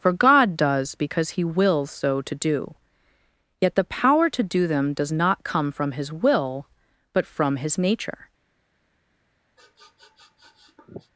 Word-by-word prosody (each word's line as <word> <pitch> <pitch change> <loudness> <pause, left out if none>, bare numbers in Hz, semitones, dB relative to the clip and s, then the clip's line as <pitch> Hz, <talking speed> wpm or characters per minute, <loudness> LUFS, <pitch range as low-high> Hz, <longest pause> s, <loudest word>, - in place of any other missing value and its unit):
For 185 - +4
God 250 - +6
does 140 -2 0
because 160 +2 -3
He 180 - -3
wills 165 -4 +1
so 135 0 -2
to 150 - -8
do; 150 -1 -3 0.9
yet 185 -1 +2
the 195 - +3
power 295 - +3
to 250 - -1
do 180 -3 0
them 145 -3 -1
does 145 +1 -4
not 175 +5 +1
come 150 -4 -2
from 145 0 -4
His 145 +2 -7
will, 150 - 0 0.5
but - - 0
from 140 -2 -1
His 150 +3 -3
nature. 190 +5 -3
160 Hz, 135 wpm, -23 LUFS, 145-185 Hz, 0.9 s, God